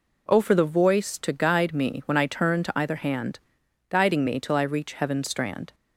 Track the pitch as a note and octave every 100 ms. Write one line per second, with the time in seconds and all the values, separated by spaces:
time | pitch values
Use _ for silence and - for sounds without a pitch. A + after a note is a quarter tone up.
0 | _ _ - G#3 - F#3 D#3 E3 F#3 G3+
1 | G3+ - - C#3+ D#3 F3 E3+ D3+ C3+ C3+
2 | - D3 C#3+ - E3+ E3+ E3+ - D3+ D#3
3 | D3 C3 A#2 - _ _ _ _ _ F#3
4 | G3 D#3 C3 C3 - D3 C#3+ D3+ D3 -
5 | C#3+ C#3 C3+ - A#2 - - _ _